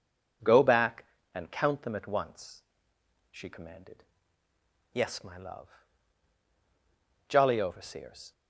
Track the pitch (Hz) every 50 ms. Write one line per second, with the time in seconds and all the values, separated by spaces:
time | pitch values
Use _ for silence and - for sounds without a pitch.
0 | _ _ _ _ _ _ _ _ 110 113 113 127 127 127 120 117 117 113 - -
1 | - _ _ _ _ _ _ 92 85 80 - - 156 147 143 - - 120 110 98
2 | - - 101 98 82 78 - - - - - - _ _ _ _ _ _ _ _
3 | _ _ _ _ _ _ - - - 87 - - 85 82 85 85 90 - - -
4 | _ _ _ _ _ _ _ _ _ _ _ _ _ _ _ _ _ _ _ 123
5 | 110 - - - - 95 87 90 95 90 - - - _ - - _ _ _ _
6 | _ _ _ _ _ _ _ _ _ _ _ _ _ _ _ _ _ _ _ _
7 | _ _ _ _ _ _ - 143 139 131 120 110 98 90 87 101 - - - 71
8 | 67 62 - - - - _ _ _